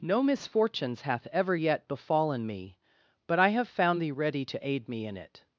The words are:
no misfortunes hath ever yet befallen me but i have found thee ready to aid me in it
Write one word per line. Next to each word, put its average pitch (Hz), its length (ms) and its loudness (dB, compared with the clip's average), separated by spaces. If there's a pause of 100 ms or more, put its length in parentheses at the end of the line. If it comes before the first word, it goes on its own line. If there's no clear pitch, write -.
no 202 200 2
misfortunes 220 760 0
hath 127 260 -2
ever 185 280 0
yet 156 360 0
befallen 147 560 0
me 92 320 -8 (500)
but 170 100 2
i 190 120 6
have 233 180 0
found 175 340 2
thee 156 100 -2
ready 143 360 -2
to - 240 -6
aid 135 220 -4
me 113 180 -6
in 101 100 -8
it - 280 -16 (140)